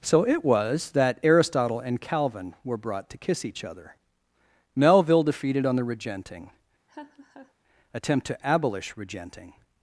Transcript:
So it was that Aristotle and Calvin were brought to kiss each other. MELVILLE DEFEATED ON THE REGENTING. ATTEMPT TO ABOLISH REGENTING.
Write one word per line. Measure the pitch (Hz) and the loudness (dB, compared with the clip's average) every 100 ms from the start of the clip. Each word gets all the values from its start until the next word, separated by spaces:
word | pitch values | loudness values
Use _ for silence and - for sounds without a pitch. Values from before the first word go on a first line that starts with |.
So | - 160 233 | 4 4 4
it | 320 | 0
was | 147 110 107 151 - | 2 2 2 -4 -2
that | 143 127 120 | 0 0 2
Aristotle | 156 170 160 139 120 117 | 4 4 4 0 -2 -4
and | 123 123 | -6 -6
Calvin | - 160 143 107 90 - | -4 -2 -2 -6 -14 -14
were | 127 117 | -8 -8
brought | 113 98 - | -6 -8 -10
to | - | -10
kiss | - 175 | -6 -4
each | 117 - | -6 -10
other. | 95 87 78 _ _ _ _ _ _ _ _ | -14 -14 -20 _ _ _ _ _ _ _ _
MELVILLE | 131 147 190 160 165 | 2 6 6 6 4
DEFEATED | 151 - 135 135 | 4 -2 -2 0
ON | 135 | 0
THE | 127 | -2
REGENTING. | 120 113 117 98 - 87 95 _ _ _ _ - 294 _ - 277 262 _ _ _ _ | -4 -6 -8 -10 -12 -16 -18 _ _ _ _ -20 -20 _ -20 -20 -20 _ _ _ _
ATTEMPT | 117 - 139 - | -10 -2 -2 -2
TO | - | -8
ABOLISH | 135 165 143 98 - - | -2 0 0 -4 -10 -14
REGENTING. | 95 101 87 - 87 _ _ _ | -12 -12 -14 -18 -20 _ _ _